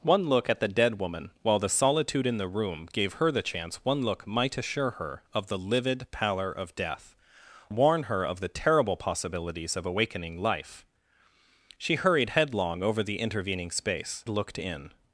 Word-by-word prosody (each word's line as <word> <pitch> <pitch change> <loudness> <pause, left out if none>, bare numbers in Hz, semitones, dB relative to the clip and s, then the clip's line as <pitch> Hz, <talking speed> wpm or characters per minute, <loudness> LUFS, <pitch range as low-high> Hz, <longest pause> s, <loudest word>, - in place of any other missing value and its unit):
One 175 0 +5
look 125 -3 +3
at - - +3
the 110 - +2
dead 115 +1 +3
woman, 85 -3 -6
while 105 -2 +4
the 100 0 0
solitude 135 +3 +3
in 120 -3 +1
the 95 -2 -3
room 90 -5 -4
gave 100 -3 +1
her 165 0 +3
the - - 0
chance 85 -1 -5
one 135 +1 +1
look 120 - -2
might 120 +6 0
assure 135 -3 -1
her - - -8
of 105 -2 -2
the 100 - -3
livid 125 +6 0
pallor 95 -3 -1
of - - -8
death, - - -5 0.6
warn 150 +8 +5
her 95 -6 -1
of 90 +1 -4
the 90 - -3
terrible 145 - +3
possibilities 85 -2 -4
of - - -5
awakening 90 -3 -2
life. - - -2 0.9
She 165 - +2
hurried 180 +3 +4
headlong 100 - +2
over 110 +1 +1
the 105 +1 -4
intervening 100 -6 -3
space, - - -2
looked 105 -1 -3
in. 85 -7 -7
105 Hz, 180 wpm, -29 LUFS, 95-130 Hz, 0.9 s, One